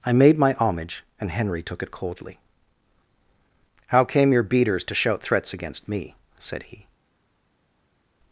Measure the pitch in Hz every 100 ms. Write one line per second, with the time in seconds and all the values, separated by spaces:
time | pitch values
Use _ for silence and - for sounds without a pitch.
0 | - 123 139 156 135 131 113 85 82 -
1 | _ _ 98 85 104 85 - 90 - -
2 | 92 87 92 87 _ _ _ _ _ _
3 | _ _ _ _ _ _ _ _ _ 123
4 | 127 143 139 123 101 127 117 92 - 104
5 | 117 101 - 104 - 92 82 - - 104
6 | - _ _ _ - - - - _ _
7 | _ _ _ _ _ _ _ _ _ _
8 | _ _ _